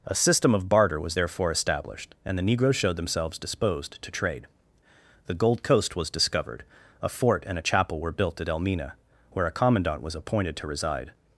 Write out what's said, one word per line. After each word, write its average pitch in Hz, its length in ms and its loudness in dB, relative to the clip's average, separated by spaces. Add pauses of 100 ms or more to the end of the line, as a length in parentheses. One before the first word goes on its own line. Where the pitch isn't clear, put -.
A 95 100 -4
system 156 400 4
of 95 120 -2
barter 98 320 4
was 82 160 -6
therefore 87 380 0
established, 73 640 -4 (100)
and 95 140 -2
the 90 40 -2
negroes 123 340 2
showed 90 180 0
themselves 82 440 -4
disposed - 640 -4
to - 100 -14
trade. 73 360 -4 (800)
The - 80 -4
Gold 113 260 2
Coast - 360 2
was 82 120 -4
discovered: 73 540 -2 (400)
a - 60 -2
fort 110 360 2
and 90 140 -4
a - 100 -4
chapel 92 300 2
were 82 140 -4
built 87 260 0
at 82 80 -4
Elmina, 85 460 -2 (400)
where 92 120 0
a 82 60 0
commandant 92 500 2
was 80 140 -8
appointed 85 400 -2
to - 120 -10
reside. 73 440 -4 (260)